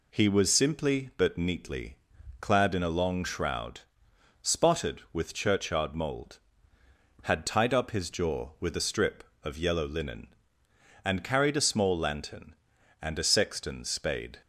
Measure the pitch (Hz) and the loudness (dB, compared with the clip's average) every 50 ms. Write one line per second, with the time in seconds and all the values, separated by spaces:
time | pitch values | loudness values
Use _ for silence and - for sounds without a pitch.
0 | _ _ - - 107 104 98 101 98 90 - - 147 147 160 - 151 139 139 135 | _ _ 2 4 4 6 6 6 4 4 4 4 2 2 0 0 0 0 0 0
1 | 135 131 _ - 92 85 - 90 85 90 87 85 - - 69 64 58 55 - _ | -2 -8 _ 2 2 2 2 0 -2 -2 -2 -4 -6 -8 -8 -8 -8 -10 -14 _
2 | _ _ - - - - - - - - 104 98 101 98 87 90 90 85 82 87 | _ _ -20 -18 -18 -18 -14 -12 0 2 4 4 4 4 2 0 0 0 0 0
3 | 90 92 90 90 87 - - - 85 73 65 58 58 58 - - - _ _ _ | 0 0 0 -2 -4 -4 -4 -2 -2 -2 -2 -4 -6 -10 -12 -16 -20 _ _ _
4 | _ _ _ _ _ _ _ _ - - - - - 165 160 - - 82 65 - | _ _ _ _ _ _ _ _ -2 -2 0 4 4 4 4 2 -2 -4 -4 -6
5 | - _ - 82 80 - - - - 104 98 - - - 87 78 78 73 71 82 | -16 _ -4 -4 -4 -4 -6 -2 0 2 2 2 0 -2 -2 -2 -2 -2 -2 -4
6 | 80 76 62 58 - - - _ _ _ _ _ _ _ _ _ _ _ _ _ | -4 -4 -4 -8 -12 -16 -20 _ _ _ _ _ _ _ _ _ _ _ _ _
7 | _ _ _ - - - 92 80 78 - - 107 113 123 135 127 120 - - 101 | _ _ _ -10 0 0 0 0 0 0 2 4 4 4 4 2 0 0 -4 -4
8 | 87 - - - 87 80 73 62 60 67 - _ - 85 - 85 - - - 110 | -4 -4 -2 -2 0 0 0 -2 -6 -8 -8 _ -4 -2 -2 -2 -4 -2 2 2
9 | 95 - - - - _ _ _ - 78 69 78 85 87 87 85 76 71 76 82 | 2 2 0 -6 -20 _ _ _ -10 -8 -6 -2 0 0 2 0 -2 -2 -4 -4
10 | 78 65 58 57 57 - - _ _ _ _ _ _ _ _ _ _ - - - | -4 -6 -8 -10 -14 -18 -20 _ _ _ _ _ _ _ _ _ _ -20 -20 -6
11 | _ 98 98 92 - - 127 135 143 147 143 151 - - - 110 101 95 90 82 | _ -2 -2 -2 -2 0 0 2 2 2 0 0 0 0 2 2 2 2 2 2
12 | 80 73 73 73 73 - - - - - - _ _ _ _ _ _ _ _ _ | 0 -2 -2 -4 -8 -12 -14 -16 -18 -20 -20 _ _ _ _ _ _ _ _ _
13 | - 78 80 82 78 - - 110 101 - - - - 80 67 64 60 - - - | -8 -6 -4 -2 2 4 4 4 4 2 -2 -10 -8 -8 -10 -8 -8 -8 -8 -4
14 | - 78 69 60 58 60 - - _ | -2 -4 -4 -4 -6 -10 -14 -18 _